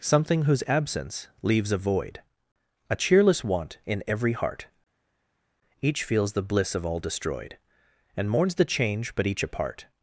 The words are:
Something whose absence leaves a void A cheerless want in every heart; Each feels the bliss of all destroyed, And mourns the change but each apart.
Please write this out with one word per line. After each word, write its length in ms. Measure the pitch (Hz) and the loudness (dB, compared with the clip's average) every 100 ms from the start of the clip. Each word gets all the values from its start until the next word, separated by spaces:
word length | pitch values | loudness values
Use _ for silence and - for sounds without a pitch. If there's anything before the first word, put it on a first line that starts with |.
Something 420 | - 151 156 165 | 4 2 4 2
whose 180 | 151 135 | 2 2
absence 600 | - 143 147 - 71 - - _ | 2 -2 -2 -6 -6 -12 -16 _
leaves 280 | 101 110 101 | 2 2 2
a 60 | 98 | 0
void 440 | 98 98 65 - _ _ _ _ _ _ _ | 2 0 -2 -12 _ _ _ _ _ _ _
A 60 | |
cheerless 480 | 107 - 185 202 175 | -4 4 6 6 4
want 340 | 107 92 78 - | 0 -2 -4 -12
in 180 | - 101 - | -6 -4 -2
every 260 | 107 120 | 0 0
heart; 320 | 113 65 - - _ _ _ _ _ _ _ _ _ _ _ | 0 -4 -6 -18 _ _ _ _ _ _ _ _ _ _ _
Each 200 | 139 147 | -4 -2
feels 300 | - 110 104 | 0 0 2
the 100 | 101 | -2
bliss 320 | 95 101 95 | 0 0 2
of 100 | 90 | -2
all 140 | 85 85 | -2 -4
destroyed, 600 | 80 - 80 65 - - _ _ _ _ _ - | -4 -4 -4 -6 -10 -16 _ _ _ _ _ -4
And 120 | 101 | 0
mourns 280 | 117 190 175 | 2 2 2
the 80 | |
change 500 | 175 - 113 104 117 | 0 2 0 -2 -4
but 140 | - 98 | -2 0
each 160 | 95 | 0
apart. 420 | - - 69 - - _ | -4 -4 -6 -6 -20 _